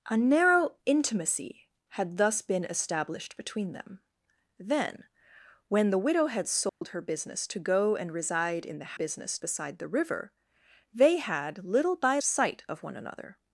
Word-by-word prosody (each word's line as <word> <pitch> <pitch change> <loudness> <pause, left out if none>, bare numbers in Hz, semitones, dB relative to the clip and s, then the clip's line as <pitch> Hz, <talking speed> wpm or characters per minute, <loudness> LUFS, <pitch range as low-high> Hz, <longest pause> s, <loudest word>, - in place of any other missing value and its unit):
A 225 - +1
narrow 315 +7 +6
intimacy 250 - 0 0.2
had 180 -3 -5
thus 210 +1 +3
been 185 -3 -2
established 165 -2 -3
between 205 -5 -6
them; 200 -3 -15 0.6
then, 295 +1 -2 0.6
when 205 0 +3
the 190 - +3
widow 310 - +3
had 195 - -4
sold 195 - -1
her 175 - -7
business 155 -2 -4
to 205 - -6
go 195 +5 +2
and 170 - -6
reside 170 0 -2
in 155 - -10
the - - -11
business 155 -1 -4
beside - - -5
the - - -9
river, 335 - -2 0.6
they 285 +9 +7
had 160 - -4
little 285 - +2
by 270 -2 +3
sight 285 - +1
of - - -9
one - - -10
another. - - -13
205 Hz, 155 wpm, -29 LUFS, 170-275 Hz, 0.6 s, they